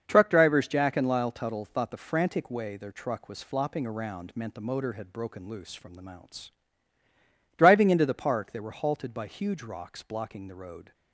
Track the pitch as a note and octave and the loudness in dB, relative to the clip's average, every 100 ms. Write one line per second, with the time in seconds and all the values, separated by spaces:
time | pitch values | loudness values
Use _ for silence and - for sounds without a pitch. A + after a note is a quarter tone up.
0 | - G#3 G#3 E3+ D#3+ D3 - C#3+ C#3+ D3+ | 6 6 8 6 6 4 2 0 2 2
1 | B2+ B2+ A#2+ - A#2 G#2+ G#2 - A#2 G#2 | 0 0 -2 -4 -6 -6 -6 -6 -4 -8
2 | - D#3+ F3 E3+ - A#2+ A2 G2+ G2+ - | -4 0 0 -2 -6 -8 -8 -10 -12 -10
3 | - A2 - G2+ - C3+ C#3 E3 A#2 A2 | -6 -8 -8 -16 -6 -4 -4 -4 -4 -4
4 | A2 F#2 F2 - A2+ A2 A2 C3 C3 A2+ | -6 -8 -10 -8 -8 -8 -6 -4 -4 -8
5 | F#2+ A#2 A#2 - F#2 A2 E2+ - F2 F2+ | -12 -10 -10 -10 -12 -12 -14 -18 -18 -16
6 | F#2 F2+ - - - _ _ _ _ _ | -16 -18 -18 -20 -20 _ _ _ _ _
7 | _ _ _ _ _ - E3+ G3+ G3+ F3 | _ _ _ _ _ 8 8 10 6 6
8 | C#3 B2 D3 A#2 G2 A2+ G#2+ - D3+ D3+ | 2 0 -2 -2 -4 -10 -12 -6 -4 -4
9 | B2 A#2 G#2+ - G3+ F#3 A2+ F2+ F2+ - | -6 -10 -10 -6 -6 -6 -10 -12 -12 -16
10 | - A2 A2 G2+ F#2+ F#2 F#2 E2+ E2+ _ | -10 -8 -8 -10 -14 -14 -14 -14 -18 _
11 | _ | _